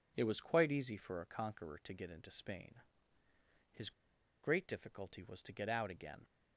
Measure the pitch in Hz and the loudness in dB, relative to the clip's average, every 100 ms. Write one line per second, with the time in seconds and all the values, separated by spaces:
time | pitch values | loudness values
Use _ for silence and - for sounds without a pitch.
0 | _ - 117 104 - 165 160 143 123 104 | _ 2 4 2 6 8 8 4 0 -4
1 | - 90 85 - 110 - 82 76 - 92 | -4 -4 -4 -4 -4 -4 -8 -8 -8 -6
2 | 90 82 95 - - 92 - 120 - _ | -6 -8 -6 -6 -4 -6 -8 -18 -20 _
3 | _ _ _ _ _ _ _ - 107 _ | _ _ _ _ _ _ _ -8 -8 _
4 | _ _ _ _ - 175 - 101 107 - | _ _ _ _ 4 4 4 -4 -4 -8
5 | 95 - 90 110 - - 104 117 104 80 | -8 -8 -8 -8 -8 -4 0 2 0 -4
6 | 76 - - _ _ | -10 -10 -16 _ _